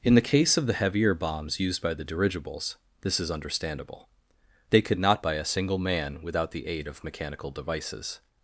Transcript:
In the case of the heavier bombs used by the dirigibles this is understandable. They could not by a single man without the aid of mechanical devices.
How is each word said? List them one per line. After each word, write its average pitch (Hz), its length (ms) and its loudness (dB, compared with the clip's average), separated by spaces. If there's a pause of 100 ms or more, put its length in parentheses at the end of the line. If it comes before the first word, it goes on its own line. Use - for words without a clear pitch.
In 120 120 8
the 117 60 10
case 151 360 4
of 156 80 0
the 113 80 0
heavier 101 400 2
bombs 78 460 -4
used 92 220 -2
by 85 120 0
the 76 100 -8
dirigibles 80 760 -4 (240)
this - 180 -2
is 82 100 -4
understandable. 73 800 -8 (640)
They 110 100 8
could 104 160 0
not 98 240 4
by 80 120 0
a 78 120 -2
single 95 320 0
man 80 440 -2
without 82 300 -2
the - 160 -8
aid 78 200 -4
of - 160 -14
mechanical 76 460 -8
devices. 76 680 -8 (240)